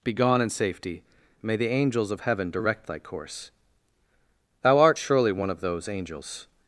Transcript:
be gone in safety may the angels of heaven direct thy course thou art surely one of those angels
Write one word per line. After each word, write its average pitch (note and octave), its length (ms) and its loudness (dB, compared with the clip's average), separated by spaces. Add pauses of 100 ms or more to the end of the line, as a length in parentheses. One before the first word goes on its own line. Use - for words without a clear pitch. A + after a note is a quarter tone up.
be A#2+ 100 -2
gone B2 280 4
in A#2 80 0
safety F2+ 540 -4 (380)
may A2 140 -2
the A2+ 120 -2
angels A#2+ 440 0
of G2+ 100 -4
heaven G2 300 -2
direct F#2 360 -2
thy D#2 120 -10
course - 520 -14 (1080)
thou C3+ 160 6
art D3+ 220 6
surely B2+ 340 2
one G2 200 -2
of F2 100 -6
those F2 260 -4
angels F2 600 -10 (180)